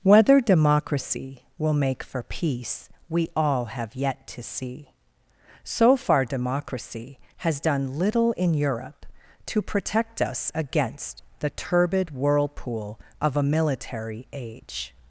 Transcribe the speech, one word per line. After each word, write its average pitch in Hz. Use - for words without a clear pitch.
Whether 220
democracy 147
will 151
make 135
for -
peace, -
we 165
all 143
have 113
yet 135
to -
see. 127
So 240
far 147
democracy 127
has 156
done 139
little 233
in 175
Europe 143
to -
protect -
us 117
against 143
the 147
turbid 180
whirlpool 131
of 147
a 143
military 131
age. -